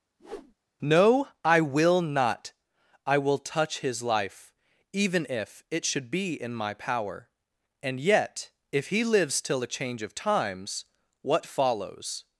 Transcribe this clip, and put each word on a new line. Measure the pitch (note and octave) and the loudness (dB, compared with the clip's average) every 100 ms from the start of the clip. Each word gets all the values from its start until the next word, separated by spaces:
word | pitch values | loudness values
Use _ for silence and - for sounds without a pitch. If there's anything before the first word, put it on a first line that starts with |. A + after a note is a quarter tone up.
| _ _ - G4+ - _ _ _ | _ _ -16 -16 -16 _ _ _
No, | C#3+ D#3+ G#3 C4 C4+ _ | 2 6 6 4 0 _
I | D#3 E3 | 4 4
will | D3+ C#3 E3+ F3+ | 4 4 4 4
not; | E3 C#3+ A#2+ - - _ _ _ _ _ | 2 0 0 -2 -10 _ _ _ _ _
I | - C#3+ | 0 2
will | C#3 C#3 | 2 0
touch | - D#3+ D#3 - | -2 -2 -2 -2
his | C#3 A#2 | -4 -4
life, | A#2+ G#2+ G2 - - _ _ _ _ | 0 0 0 -8 -20 _ _ _ _
even | G3 G3+ F3 D3 | -2 0 0 -2
if | B2 G2+ - _ | -4 -6 -12 _
it | E3 | -4
should | - C#3+ A#2+ | -2 -4 -4
be | F3 G3 | -4 -4
in | D3 A#2+ | -6 -6
my | A#2 G#2 | -4 -6
power; | G#2 - A#2+ G2+ F2 _ _ _ _ _ _ | -6 -4 -4 -4 -8 _ _ _ _ _ _
and | C3+ C3 | -8 -2
yet, | D#3 G3+ G#2+ - - _ _ | 2 2 2 -8 -14 _ _
if | C#3+ - | -4 0
he | G3+ | -2
lives | A3+ G#3+ D#3 - | 2 2 2 -2
till | - C3+ | -2 -4
a | A#2+ | -2
change | - B2+ A#2+ | -6 -6 -6
of | G#2+ | -8
times, | - G#3 G#3 A2 F#2 G2 - - _ _ _ | -6 -2 0 -2 -6 -10 -12 -14 _ _ _
what | C3 D#3+ | 0 0
follows? | - - C3 A2 F2 E2 - - _ | 0 0 0 0 -6 -10 -12 -12 _